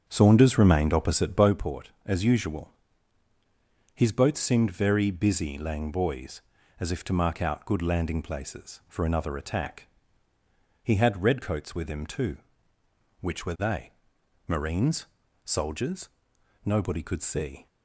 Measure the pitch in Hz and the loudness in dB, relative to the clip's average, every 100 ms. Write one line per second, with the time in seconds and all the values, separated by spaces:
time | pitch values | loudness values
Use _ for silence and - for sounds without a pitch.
0 | _ - 104 110 131 - 98 78 76 82 | _ 6 8 10 8 8 8 8 4 0
1 | - 78 90 - 104 101 82 65 - _ | 0 -2 -2 4 4 4 -6 -10 -14 _
2 | - 92 107 120 90 76 - _ _ _ | -6 -2 2 0 -2 -10 -14 _ _ _
3 | _ _ _ _ _ _ _ _ _ - | _ _ _ _ _ _ _ _ _ 0
4 | 117 101 135 147 - 120 113 92 101 104 | 0 4 2 2 0 2 2 0 0 2
5 | 101 87 104 92 78 71 78 76 78 87 | 0 2 0 0 -4 -6 -6 -4 -4 -2
6 | 90 65 67 - _ _ _ _ 85 87 | -2 -4 -12 -18 _ _ _ _ -6 -6
7 | - 90 85 82 82 73 - 98 85 85 | -2 0 0 0 -4 -4 -4 -2 0 0
8 | 80 80 - 73 67 71 - - _ - | 0 -4 -6 -10 -10 -16 -18 -20 _ -4
9 | 82 82 76 71 - 98 73 - - _ | -2 -2 -4 -8 -6 -6 -6 -12 -20 _
10 | _ _ _ _ _ _ _ _ - 104 | _ _ _ _ _ _ _ _ -2 2
11 | 120 98 101 135 - 76 - 87 82 73 | 2 2 0 0 -4 -6 -6 -10 -6 -8
12 | 76 - 117 71 _ _ _ _ _ _ | -8 -6 -6 -6 _ _ _ _ _ _
13 | _ _ 90 - - 85 104 87 - _ | _ _ -8 -6 -8 -4 -4 -4 -10 _
14 | _ _ _ _ - 80 76 85 139 160 | _ _ _ _ -6 -4 -2 0 -2 -2
15 | - _ _ _ - - 76 76 131 185 | -10 _ _ _ -6 -4 -4 -4 -6 -6
16 | - _ _ _ _ _ 101 107 90 82 | -14 _ _ _ _ _ -2 -2 -2 -6
17 | 78 82 - - 73 67 _ _ | -6 -8 -6 -6 -8 -12 _ _